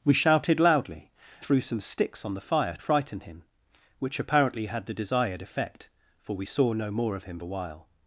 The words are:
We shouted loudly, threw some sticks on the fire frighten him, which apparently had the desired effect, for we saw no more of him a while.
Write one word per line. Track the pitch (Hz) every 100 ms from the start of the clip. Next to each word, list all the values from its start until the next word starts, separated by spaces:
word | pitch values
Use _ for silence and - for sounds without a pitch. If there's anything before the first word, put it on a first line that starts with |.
We | 147
shouted | 139 160 156 147 156
loudly, | 170 151 - 78 - _ - -
threw | - 135
some | - 113
sticks | - - - -
on | 110
the | 98
fire | - 160 101 85
frighten | - 147 139 101
him, | - 85 _ _ _ _ _ _
which | 131 -
apparently | - 147 135 117 107
had | 120 104
the |
desired | 110 101 127 117 90
effect, | 95 - 98 _ - _ _ _
for | - 95
we | 98
saw | - 123
no | 110 107
more | 107 117 98
of |
him | 92 87
a | 87
while. | 95 87 78 _ _